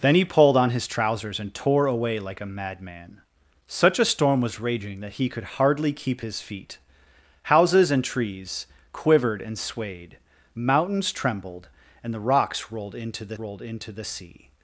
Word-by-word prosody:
Then 140 +4 +6
he 185 +1 +6
pulled 145 -5 +7
on 125 -1 +4
his 120 -1 -2
trousers 110 -2 -2
and 100 -2 -9
tore 140 +1 +2
away 115 -4 -1
like 95 -1 -10
a - - -7
madman. 95 -3 -11 0.5
Such 185 +4 +4
a 235 - +6
storm 145 - +3
was 115 -3 -4
raging 105 -4 -4
that 105 -1 -11
he 125 +4 -2
could 115 -2 -9
hardly 145 +2 +1
keep 130 -3 -5
his 110 -4 -6
feet; 100 -3 -12 0.6
houses 175 +3 +6
and 135 -2 +2
trees 95 -8 -5 0.3
quivered 125 -10 +3
and 110 +1 -8
swayed, 95 -7 -8 0.4
mountains 155 +12 +1
trembled, 95 -8 -5 0.3
and 115 -1 -6
the - - -7
rocks 130 0 +1
rolled 105 -3 -9
into 115 -1 -8
the 110 +1 -10
rolled 105 -3 -10
into 115 -1 -10
the 110 +2 -11
sea. 85 - -11
115 Hz, 170 wpm, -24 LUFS, 100-140 Hz, 0.6 s, pulled